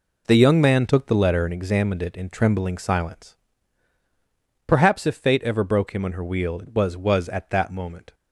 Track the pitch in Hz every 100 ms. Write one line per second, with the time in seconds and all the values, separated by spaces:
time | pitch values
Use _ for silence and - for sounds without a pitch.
0 | _ _ - 117 131 165 143 131 123 139
1 | - 107 92 87 85 87 92 101 101 90
2 | 87 92 92 - 113 98 92 90 - 90
3 | 82 - - _ _ _ _ _ _ _
4 | _ _ _ _ _ _ - 143 185 208
5 | 156 - 131 131 120 110 95 104 98 101
6 | 95 90 87 92 87 87 95 113 95 90
7 | 98 98 87 95 - 98 90 95 90 85
8 | - _ _